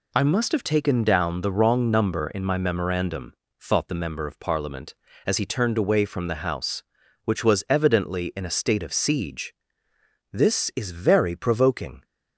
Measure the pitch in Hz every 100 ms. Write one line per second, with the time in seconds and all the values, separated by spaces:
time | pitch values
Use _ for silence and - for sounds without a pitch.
0 | _ 131 139 185 - 285 - 151 143 127
1 | 107 92 85 87 98 95 110 123 120 110
2 | 101 82 76 98 95 92 92 87 90 90
3 | 92 76 60 _ _ _ - 95 - 85
4 | 82 76 76 - - 80 73 67 67 _
5 | _ - - 98 98 - 120 110 98 107
6 | 104 92 87 78 87 71 - - _ _
7 | _ _ - 110 113 101 - 147 151 113
8 | - 92 87 - 90 - - 107 80 -
9 | - 147 80 65 - _ _ _ _ _
10 | _ _ _ 101 180 - - - 98 85
11 | 104 190 92 87 - 113 131 - 73 67
12 | _ _ _